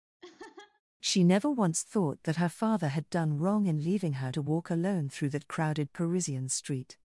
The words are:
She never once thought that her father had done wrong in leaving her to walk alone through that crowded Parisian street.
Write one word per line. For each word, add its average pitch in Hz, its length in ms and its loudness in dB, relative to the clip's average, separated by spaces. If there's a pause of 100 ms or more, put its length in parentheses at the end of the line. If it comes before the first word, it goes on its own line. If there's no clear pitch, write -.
(1040)
She - 200 4
never 190 260 6
once 208 320 0
thought 170 420 -2
that 160 120 -2
her 170 140 2
father 214 400 0
had 147 200 -4
done 156 300 0
wrong 202 260 2
in 156 180 0
leaving 175 300 0
her 131 180 -2
to 156 100 -2
walk 156 280 -2
alone 170 380 0
through 143 220 -2
that 143 180 -4
crowded 156 460 -2
Parisian 165 560 -2
street. - 480 -6 (200)